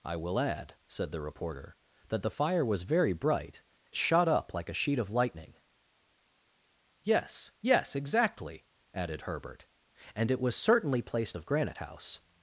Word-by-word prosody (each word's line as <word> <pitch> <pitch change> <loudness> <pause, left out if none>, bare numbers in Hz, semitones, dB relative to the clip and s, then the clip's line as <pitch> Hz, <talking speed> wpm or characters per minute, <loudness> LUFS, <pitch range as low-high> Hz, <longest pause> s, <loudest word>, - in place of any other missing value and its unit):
"I 85 - -4
will 85 +2 -2
add," - - -2
said - - -4
the 80 - -5
reporter, 75 -1 -8 0.3
"that 110 -3 -2
the 110 - 0
fire 155 +2 +1
was 100 -6 0
very 160 - +3
bright, 80 - -1 0.3
shot 170 +1 +5
up 160 - +2
like 85 -2 -5
a - - -5
sheet 140 -3 +1
of 105 -4 -2
lightning." 120 -9 -1 1.5
"Yes, - - +1
yes! - - +4
exactly," 170 +12 0 0.3
added 85 -4 -5
Herbert, - - -9 0.5
"and 115 +4 0
it 130 - +1
was 125 -2 +1
certainly 205 - +5
placed 115 -6 -2
of 80 - -9
Granite - - 0
House." - - -8
115 Hz, 155 wpm, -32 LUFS, 85-145 Hz, 1.5 s, shot